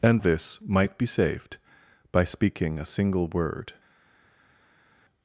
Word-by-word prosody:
And 115 -1 +7
this 80 -7 0
might 95 -1 +2
be 125 - 0
saved 120 - -1 0.5
by 90 - +4
speaking 90 -4 -1
a 75 - -8
single 95 -4 0
word. 80 -2 -4
90 Hz, 115 wpm, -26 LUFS, 80-100 Hz, 0.5 s, And